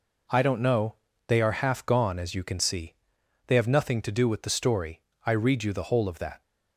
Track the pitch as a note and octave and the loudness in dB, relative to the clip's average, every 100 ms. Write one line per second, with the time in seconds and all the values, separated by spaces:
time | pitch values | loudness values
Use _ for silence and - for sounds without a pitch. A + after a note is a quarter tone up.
0 | _ _ _ B2+ C3+ A#2+ B2+ A#2+ A2 - | _ _ _ 2 2 2 2 0 0 -6
1 | _ _ - A#2 A2 - C3+ B2 - B2 | _ _ 0 2 2 0 -2 -2 0 2
2 | G#2+ F2+ F2+ F#2+ - F#2 - F#2 D#2+ _ | 2 -2 -6 -6 -6 -4 -2 -4 -8 _
3 | _ _ _ _ - B2 A2 C#3+ - A#2 | _ _ _ _ 2 2 4 0 0 -4
4 | G#2 G#2 B2 G#2+ - - C3 G#2+ D#2+ D#2+ | -2 0 0 0 -4 -2 0 0 -4 -12
5 | _ _ - A2+ A#2 C3+ G#2+ G2 F2+ A#2+ | _ _ -2 0 2 0 -2 -4 0 0
6 | G2+ E2+ E2 - _ _ _ | 0 -4 -10 -10 _ _ _